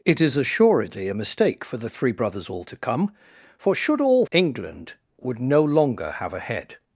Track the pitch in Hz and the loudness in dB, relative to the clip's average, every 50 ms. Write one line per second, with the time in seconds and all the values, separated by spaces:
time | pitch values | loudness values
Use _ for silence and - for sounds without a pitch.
0 | _ 180 160 - 165 147 123 143 127 - - - 226 226 196 127 101 87 - 98 | _ 2 4 4 2 2 2 0 0 0 2 4 4 6 6 2 0 -2 -6 -6
1 | 95 95 98 107 107 - - - 220 170 - _ - - - 117 113 113 - - | -6 -4 -4 -4 -6 -8 0 2 2 2 2 _ -10 -10 -8 -8 -8 -10 -6 0
2 | 143 127 107 - 117 104 92 101 85 - 95 90 85 - - - - - 113 139 | 0 0 0 0 -2 -2 -2 -6 -10 -8 -10 -10 -10 -12 -14 -8 -4 -2 0 0
3 | 196 202 _ _ _ _ _ - - _ _ _ - 202 185 - - - 302 285 | 0 -2 _ _ _ _ _ -20 -20 _ _ _ 0 0 0 2 0 0 0 2
4 | 285 262 254 254 233 - - 170 185 160 - 104 92 82 76 80 85 - - _ | 2 4 4 4 2 4 2 2 2 2 -2 -6 -10 -10 -12 -14 -16 -18 -18 _
5 | _ _ _ _ - 127 123 107 127 131 143 151 151 147 147 156 151 139 113 - | _ _ _ _ -8 -8 -6 -4 0 4 4 4 4 4 4 2 2 2 0 -4
6 | 82 78 73 - 95 87 92 92 - - 117 87 - - - _ _ _ _ | -6 -8 -8 -8 -8 -8 -8 -8 -8 -6 -8 -8 -8 -12 -20 _ _ _ _